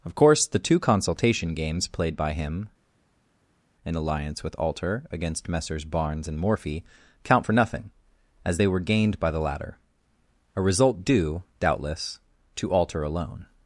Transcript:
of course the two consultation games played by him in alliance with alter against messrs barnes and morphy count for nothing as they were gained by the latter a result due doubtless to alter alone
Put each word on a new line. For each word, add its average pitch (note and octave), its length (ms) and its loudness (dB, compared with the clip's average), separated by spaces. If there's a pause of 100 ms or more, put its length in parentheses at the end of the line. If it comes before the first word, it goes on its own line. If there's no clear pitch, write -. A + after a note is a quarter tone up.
of - 120 -10
course D3+ 320 6
the - 120 0
two E3+ 200 4
consultation G2 720 2
games D#2 340 -2
played E2 280 -2
by D2+ 180 -2
him D#2 360 -6 (1160)
in E2 120 -4
alliance D2+ 480 -4
with E2 120 -6
alter F2 540 -4
against E2 380 -6
messrs D#2+ 360 -4
barnes D#2 440 -4
and D#2 100 -6
morphy E2 460 -2 (400)
count B2+ 200 4
for - 120 -2
nothing A2 380 0 (520)
as F2+ 160 0
they G2+ 100 4
were F#2 140 2
gained G#2+ 380 2
by E2 120 0
the D#2 100 -2
latter D2+ 380 -6 (760)
a G2 80 -2
result G2 420 4
due F2 380 2 (160)
doubtless D2+ 600 -2 (360)
to - 160 -4
alter E2+ 320 0
alone D#2 420 -6 (200)